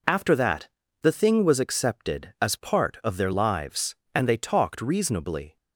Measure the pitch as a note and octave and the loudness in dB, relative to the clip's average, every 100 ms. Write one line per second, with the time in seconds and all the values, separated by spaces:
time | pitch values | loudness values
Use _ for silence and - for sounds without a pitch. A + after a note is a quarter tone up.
0 | - F#3+ - C3+ A#2+ D2+ - _ _ _ | 0 -2 2 2 2 -2 -8 _ _ _
1 | D#3+ - G#3+ A3+ F3+ C3 B2+ - B2+ - | 0 2 2 4 4 2 0 -2 -2 -2
2 | - C#2+ - _ A2 - - G3+ F#2+ - | -6 -6 -10 _ -4 -4 -2 0 0 -2
3 | A2 F#2 F#2+ F#2+ A2 F2+ C#2+ - - - | -6 -2 0 2 0 0 -6 -6 -8 -10
4 | _ - B2 A#2 - G3+ F#2+ - A#2 F#3+ | _ -2 0 0 0 0 0 -2 -4 -2
5 | F#3+ G2 D#2 D#2 D2+ _ _ | -2 -2 -4 -8 -8 _ _